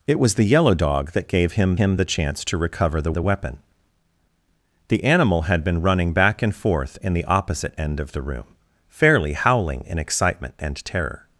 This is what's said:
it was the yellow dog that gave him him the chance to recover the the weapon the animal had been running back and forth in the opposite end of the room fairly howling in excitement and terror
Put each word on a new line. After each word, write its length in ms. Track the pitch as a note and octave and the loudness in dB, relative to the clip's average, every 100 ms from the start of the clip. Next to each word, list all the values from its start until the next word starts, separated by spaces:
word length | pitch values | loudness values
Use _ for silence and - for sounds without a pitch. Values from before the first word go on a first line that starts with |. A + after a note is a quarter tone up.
| - | -2
it 120 | D#3 | 2
was 140 | B2+ | 2
the 100 | G#2+ | 2
yellow 300 | G#2 D3 D3 | 4 4 4
dog 400 | E2+ D#2 C#2 D2 | 2 2 0 -2
that 140 | G2+ - | -6 0
gave 260 | F#2 F2 | 0 2
him 220 | - F#2+ | 2 2
him 200 | F2+ G2 | 2 2
the 100 | F#2 | 0
chance 400 | F#2 - D2 C#2+ | -2 -2 -2 -4
to 120 | - E2 | -6 -2
recover 440 | E2 - E2 D#2 | -4 -2 -2 0
the 100 | D#2 | -2
the 100 | D#2+ | -2
weapon 360 | F2+ G2 - C#2+ _ _ _ _ _ _ _ _ _ _ _ _ _ | -2 -2 -6 -12 _ _ _ _ _ _ _ _ _ _ _ _ _
the 160 | A2 | 0
animal 400 | B2+ F3 C#3 E2+ | 2 2 4 2
had 220 | D#2+ F2 | 2 0
been 180 | E2 E2+ | 0 0
running 300 | F#2 F#2 E2+ | 2 2 2
back 280 | E2+ G2 G#2+ | 2 2 2
and 140 | A2 | -4
forth 440 | - A2 D#2+ C2 - | 0 0 0 -4 -6
in 120 | F#2+ | -4
the 100 | F2 | -2
opposite 480 | - F#2+ - E2 - - | 0 -2 0 -6 -6 -6
end 220 | D#2 D2 | -6 -4
of 140 | C#2 | -6
the 100 | D2+ | -8
room 220 | C#2 B1+ - _ _ _ _ | -8 -10 -12 _ _ _ _
fairly 440 | - D#3 C#3+ D2+ | 2 4 4 0
howling 520 | D2 A#2+ B2 E2 C2+ - | 0 2 2 0 -6 -6
in 120 | E2 | -6
excitement 560 | C#2+ - F2+ - B1+ - | -4 0 0 -2 -12 -8
and 240 | D2+ C#2 | -8 -8
terror 400 | - F#2+ C#2+ - _ | -6 -6 -6 -10 _